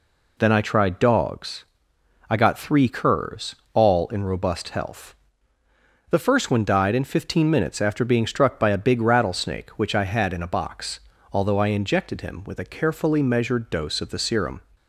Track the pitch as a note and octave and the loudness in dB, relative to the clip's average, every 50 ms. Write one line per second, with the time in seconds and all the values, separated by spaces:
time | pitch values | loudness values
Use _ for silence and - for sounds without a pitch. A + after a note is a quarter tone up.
0 | _ _ _ _ _ _ _ _ A2+ G#2+ A2 G#2+ G#2+ - - A2 G2+ F#2 F2+ - | _ _ _ _ _ _ _ _ 2 4 4 2 2 2 2 2 2 2 2 2
1 | - A#2+ A#2 G2 C#2+ - - - - - - - - _ _ _ _ _ _ _ | 4 4 4 4 2 -2 -6 -12 -14 -16 -16 -16 -20 _ _ _ _ _ _ _
2 | _ _ _ _ _ _ A2+ G2+ A2+ G3+ - - - - D3+ D3 C3+ A2+ - - | _ _ _ _ _ _ 2 4 4 4 2 0 -4 0 2 2 2 2 0 0
3 | - C#3 G#2 D2+ - - - - - - - _ _ _ _ A2+ A2 G#2 F#2 F2 | 0 0 0 0 -2 -8 -12 -12 -12 -14 -14 _ _ _ _ 4 6 6 6 4
4 | E2+ - A2+ G2+ G2+ F#2+ F#2+ F2+ G2 F#2 E2+ - - - - - - - - - | 2 -2 -4 -4 -2 -2 -2 -2 -2 -2 -2 -4 -8 -8 -8 -8 -8 -8 -12 -16
5 | - - - _ _ _ _ _ _ _ _ _ _ _ _ _ _ _ _ _ | -20 -20 -20 _ _ _ _ _ _ _ _ _ _ _ _ _ _ _ _ _
6 | _ _ - D#3 - - C4+ C4 - - C#3 A#2 G#2 - G2+ G2 F#2+ G2 A2 B2+ | _ _ -2 0 2 2 2 2 2 2 0 2 2 2 2 2 4 2 0 0
7 | C#3 - - E3 - - - E3+ D#3 D#3 D#3+ B2+ F2 - - - G#2 G#2 - - | -2 -2 -4 -4 -4 0 0 0 2 2 2 2 0 -2 -2 -2 -2 -2 0 -2
8 | B2 A2 A#2+ A#2 A2+ - - - C#3+ B2 - - A2+ G#2 G2+ F#2+ G2+ B2+ B2+ A#2+ | 0 2 2 2 2 -2 2 2 2 2 2 2 2 2 2 2 2 2 2 2
9 | A2 A2+ A#2+ A#2+ A#2 F#2+ F2+ - - F2+ C#2 G#1+ - - - - A2 - - G#2+ | 2 2 4 4 2 0 -4 -4 -6 -6 -8 -8 -10 -14 -4 -4 -4 0 0 -2
10 | G2 F#2 G2 A2+ G#2 F#2 F2 F2 E2+ E2+ - F#2+ - - - - - - - - | -2 0 0 -2 0 0 -2 -4 -6 -4 -4 -4 -4 -6 -10 -12 -12 -12 -12 -12
11 | - - _ _ _ _ - G2+ G2 G#2 G2+ G2+ G#2 G#2 G#2 G2+ G2+ - E3 F#3 | -16 -20 _ _ _ _ -2 -2 0 2 2 2 2 0 0 -2 0 0 -2 -2
12 | - - - F#2+ - E2+ - - G2+ - F#2+ - F#2 - - - D#3+ D#3+ D#3 - | -2 -4 -10 -10 -8 -10 -12 -12 -12 -12 -10 -10 -12 -12 -6 -4 -2 -2 -2 -2
13 | - D#3 D#3 D3+ C#3+ B2 A#2+ A#2+ A#2 A#2 B2 A#2+ A#2 _ - E2 D2+ D2+ - - | -2 0 2 2 2 2 0 0 0 0 -2 -4 -4 _ -6 -6 -4 -6 -6 -8
14 | F2 - - F2 - - A#2 G#2+ F2 C2 C2 - _ _ _ _ _ | -8 -8 -6 -6 -4 -2 -2 -2 -2 -2 -8 -12 _ _ _ _ _